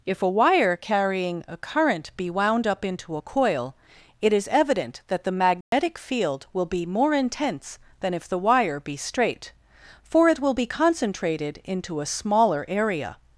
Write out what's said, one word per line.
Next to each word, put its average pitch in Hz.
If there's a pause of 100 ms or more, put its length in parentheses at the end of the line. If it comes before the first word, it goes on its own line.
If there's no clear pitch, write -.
If 190
a 190
wire 226
carrying 190
a 170
current 269
be 175
wound 214
up 202
into 180
a 151
coil 151 (460)
it 214
is 202
evident 240
that 180
the 190
magnetic 185
field 170
will 180
be 170
more 240
intense 262 (200)
than 180
if 165
the 185
wire 196
be 143
straight, - (540)
for 330
it 320
will 269
be 247
concentrated 185
into 180
a 147
smaller 208
area. 185 (200)